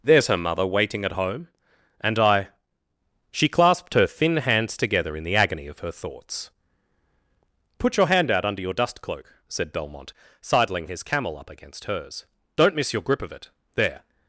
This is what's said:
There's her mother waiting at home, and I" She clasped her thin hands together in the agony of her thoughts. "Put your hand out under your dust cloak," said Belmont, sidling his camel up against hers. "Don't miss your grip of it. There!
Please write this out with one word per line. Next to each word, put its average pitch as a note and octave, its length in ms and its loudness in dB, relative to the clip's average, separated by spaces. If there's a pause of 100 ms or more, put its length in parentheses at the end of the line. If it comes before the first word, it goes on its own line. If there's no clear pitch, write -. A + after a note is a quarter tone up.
There's D3 240 6
her G#2 100 2
mother E2+ 280 0
waiting G2+ 400 0
at F#2+ 80 -4
home, G2 340 -4 (540)
and G#2+ 160 -2
I" G#2 300 4 (840)
She - 160 0
clasped E3+ 460 4
her G#2+ 140 6
thin D#3+ 300 0
hands A2+ 380 0
together F2+ 400 -2
in D#2 80 -8
the F2 120 -4
agony F#2 320 0
of D2+ 120 -14
her E2+ 120 -8
thoughts. - 580 -12 (1300)
"Put - 200 0
your F#3+ 100 6
hand E3+ 240 2
out F#2+ 160 2
under G2 160 -4
your F#2 100 -4
dust A#2+ 300 -4
cloak," D2 240 -10 (240)
said D#2 240 -6
Belmont, D2 400 -10 (260)
sidling G2+ 460 0
his F2 180 -10
camel G2+ 340 -4
up - 120 -18
against - 340 -18
hers. D#2+ 400 -8 (320)
"Don't E3+ 180 4
miss D3 200 -4
your G#2 80 -2
grip C3 180 0
of F2+ 100 -10
it. - 200 -18 (260)
There! G2 280 -2 (240)